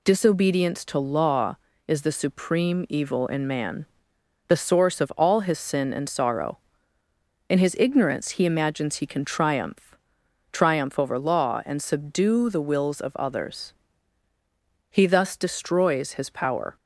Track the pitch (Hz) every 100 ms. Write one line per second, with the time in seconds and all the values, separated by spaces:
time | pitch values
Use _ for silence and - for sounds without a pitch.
0 | - 190 226 190 190 180 175 - - 147
1 | 139 151 160 135 101 - _ _ - 156
2 | 156 - 147 - - 165 175 175 - 147
3 | 139 123 127 139 135 131 101 - 156 _
4 | _ _ _ _ - 170 - 180 180 -
5 | 147 - 165 220 185 160 - 143 135 127
6 | 143 - 123 113 65 - _ _ _ _
7 | _ _ _ _ _ 190 185 - 254 277
8 | 170 135 - - 175 160 156 151 151 -
9 | 143 160 143 - 156 139 82 - - _
10 | _ _ _ _ _ - 165 156 135 -
11 | 135 127 151 170 131 - - 143 - 147
12 | 147 156 202 233 240 180 143 143 143 143
13 | 135 - 135 123 73 - - _ _ _
14 | _ _ _ _ _ _ _ _ _ -
15 | 185 185 190 - 180 - - 175 185 135
16 | 139 - - - 131 113 - -